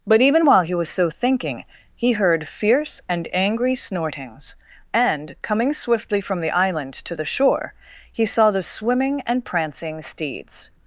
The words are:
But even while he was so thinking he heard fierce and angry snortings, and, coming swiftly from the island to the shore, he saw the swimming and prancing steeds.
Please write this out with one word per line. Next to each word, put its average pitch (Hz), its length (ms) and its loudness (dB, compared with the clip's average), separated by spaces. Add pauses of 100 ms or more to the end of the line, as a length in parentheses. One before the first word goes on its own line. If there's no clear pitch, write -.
But 220 140 4
even 294 260 4
while 233 160 6
he 170 140 -4
was 170 140 0
so 175 200 2
thinking 165 580 -2 (300)
he 240 160 2
heard 175 360 2
fierce 254 640 0
and 170 240 -2
angry 226 400 0
snortings, 147 800 -4 (400)
and, 160 480 -2
coming 233 320 0
swiftly 214 480 0
from 180 200 -4
the 160 100 -2
island 165 420 0 (120)
to 170 100 -6
the 151 100 -4
shore, - 480 0 (380)
he 226 140 0
saw 214 260 4
the 190 100 0
swimming 254 600 0
and 247 220 -2
prancing 156 600 -4
steeds. - 680 -6 (160)